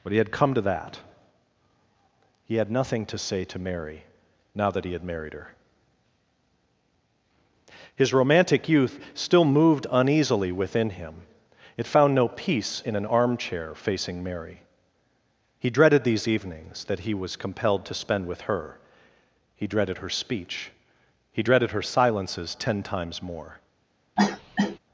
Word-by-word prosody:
But 95 - -9
he 105 - +1
had 110 -1 +2
come 145 -2 +2
to 120 - +1
that. 100 -2 -4 1.5
He 115 - -4
had 110 -2 0
nothing 125 -3 -1
to - - -8
say 95 -3 -3
to - - -11
Mary 80 -4 -8 0.5
now 100 -1 0
that 95 - -5
he 90 - -6
had 85 -1 -8
married 80 -4 -8
her. - - -16 2.4
His 135 -1 +3
romantic 150 +8 +5
youth 145 -3 +3
still 175 -1 +5
moved 150 +1 +5
uneasily 130 -7 +3
within 105 +4 -1
him; 85 -2 -14 0.5
it 115 0 -5
found 145 -1 +6
no 125 -3 +5
peace - - -3
in 115 - -5
an 100 0 -2
armchair, 115 -7 0
facing 90 -1 -4
Mary. 90 -3 -10 1.0
He 125 - -1
dreaded 145 0 +6
these 115 -2 +1
evenings 90 -8 -5
that 100 -3 -4
he 110 +2 -4
was 95 -3 -6
compelled 100 0 -2
to - - -9
spend 100 -5 -2
with 90 - -9
her. - - -5 0.8
He 105 - -5
dreaded 100 -3 -1
her - - -10
speech. - - -5 0.6
He - - -2
dreaded 120 -2 +4
her 105 -2 -3
silences 95 -8 0
ten 105 -5 -3
times 85 -4 -6
more. 85 -4 -13
105 Hz, 140 wpm, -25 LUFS, 90-125 Hz, 2.4 s, found